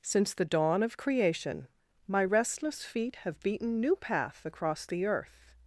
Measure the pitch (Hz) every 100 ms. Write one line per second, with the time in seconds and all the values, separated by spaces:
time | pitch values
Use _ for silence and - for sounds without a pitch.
0 | - 202 202 - 165 160 156 180 233 -
1 | - 262 185 170 - 147 131 _ _ _
2 | - 196 190 214 240 - 302 - - 233
3 | 233 - 185 151 196 214 233 226 262 381
4 | - 180 127 - 160 - 160 156 - 175
5 | 196 185 - - - -